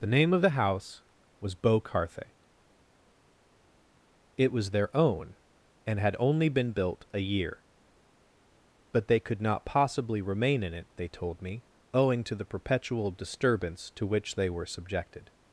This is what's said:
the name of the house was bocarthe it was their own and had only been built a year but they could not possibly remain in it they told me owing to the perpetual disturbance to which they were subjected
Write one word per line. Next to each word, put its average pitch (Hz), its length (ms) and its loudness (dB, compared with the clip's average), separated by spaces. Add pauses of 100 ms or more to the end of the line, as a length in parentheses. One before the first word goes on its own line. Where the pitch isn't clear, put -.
the 113 60 -4
name 151 260 4
of 180 80 4
the 170 160 4
house 98 460 -2 (360)
was 98 140 -6
bocarthe - 760 0 (2000)
it 131 160 4
was 104 180 -2
their 101 260 0
own 113 380 0 (500)
and 107 140 -2
had 101 220 2
only 156 280 4
been 127 220 0
built 95 420 -2
a 101 60 -2
year 95 460 -2 (1300)
but 110 160 0
they 113 100 6
could 104 220 -4
not 107 240 0
possibly 123 560 0
remain 107 420 0
in 85 100 -4
it 85 220 -10
they 87 140 -6
told 87 340 -8
me 98 220 -10 (280)
owing 127 300 2
to 110 140 -6
the 101 80 -8
perpetual 110 680 -2
disturbance 92 800 -2
to - 160 -4
which 104 300 -2
they 95 120 0
were 87 180 -6
subjected 90 640 -8 (200)